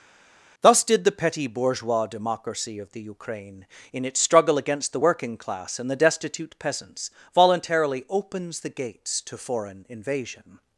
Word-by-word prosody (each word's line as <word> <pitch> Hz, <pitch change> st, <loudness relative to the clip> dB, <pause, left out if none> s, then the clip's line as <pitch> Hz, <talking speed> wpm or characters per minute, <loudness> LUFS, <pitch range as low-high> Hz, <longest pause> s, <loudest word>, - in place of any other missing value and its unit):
Thus 235 Hz, 0 st, +9 dB
did 225 Hz, -2 st, +2 dB
the 200 Hz, -, +6 dB
petty 160 Hz, -4 st, -2 dB
bourgeois 120 Hz, -2 st, -1 dB
democracy 115 Hz, 0 st, -6 dB
of 100 Hz, -, -14 dB
the 115 Hz, -, -12 dB
Ukraine, 100 Hz, -2 st, -13 dB, 0.3 s
in 130 Hz, 0 st, -6 dB
its 130 Hz, 0 st, 0 dB
struggle 165 Hz, -2 st, +6 dB
against 145 Hz, -1 st, -2 dB
the -, -, -4 dB
working 160 Hz, -9 st, +1 dB
class 90 Hz, -1 st, -8 dB
and 125 Hz, +1 st, -6 dB
the 135 Hz, -, -2 dB
destitute 160 Hz, +1 st, 0 dB
peasants, -, -, -6 dB, 0.2 s
voluntarily 165 Hz, -7 st, +4 dB
opens 190 Hz, -4 st, -5 dB
the -, -, -8 dB
gates -, -, -5 dB
to -, -, -13 dB
foreign 100 Hz, -6 st, -7 dB
invasion. 125 Hz, 0 st, -8 dB
130 Hz, 150 wpm, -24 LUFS, 115-165 Hz, 0.3 s, Thus